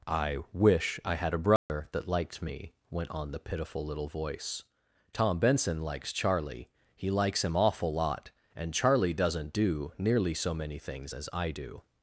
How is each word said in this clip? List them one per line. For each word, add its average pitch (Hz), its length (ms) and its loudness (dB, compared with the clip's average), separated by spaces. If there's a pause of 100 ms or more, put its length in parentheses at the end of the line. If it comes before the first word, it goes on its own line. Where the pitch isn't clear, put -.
"I 76 300 0 (140)
wish 95 540 4
I 87 80 0
had 82 180 0
a 80 140 -2
brother 78 460 2
that - 160 -4
liked 87 340 -2
me." 71 320 -8 (160)
went 85 220 -4
on 76 180 -6
the 69 100 -8
pitiful 78 460 -6
little 76 220 -4
voice. 76 560 -6 (500)
"Tom 104 240 2
Benson 107 420 4
likes 73 320 -6
Charlie. 76 600 0 (240)
He 95 160 -2
likes 98 340 2
him 85 100 0
awful 90 380 2
lot. 78 380 -2 (240)
And 82 180 -6
Charlie 120 400 4
doesn't 82 400 0
do 80 460 0
nearly 98 340 2
so 82 220 -2
many 76 240 -6
things 69 340 -8
as 71 220 -10
I 87 180 -2
do. 69 320 -10 (200)